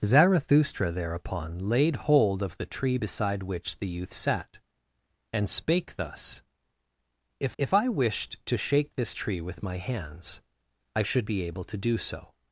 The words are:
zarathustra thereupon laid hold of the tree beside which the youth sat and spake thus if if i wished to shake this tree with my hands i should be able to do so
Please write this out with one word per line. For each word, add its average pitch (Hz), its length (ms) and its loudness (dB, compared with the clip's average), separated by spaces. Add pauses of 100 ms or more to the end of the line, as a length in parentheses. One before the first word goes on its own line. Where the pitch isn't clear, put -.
zarathustra 143 880 4
thereupon 87 680 -4
laid 123 360 2
hold 107 460 4
of 95 160 -4
the - 80 -4
tree 127 320 -2
beside 101 480 -2
which 92 360 -4
the 101 80 -2
youth 87 260 -4
sat - 460 -2 (760)
and 104 160 0
spake - 480 0
thus - 440 -6 (960)
if - 180 -4
if 139 180 0
i 226 140 4
wished 139 580 0
to - 100 2
shake - 400 0
this - 180 0
tree 92 280 -2
with 85 200 -6
my 90 160 -4
hands 87 640 -6 (540)
i 110 60 2
should 110 280 0
be 101 180 -2
able 85 220 -6
to - 120 -6
do 113 200 0
so - 360 -4 (180)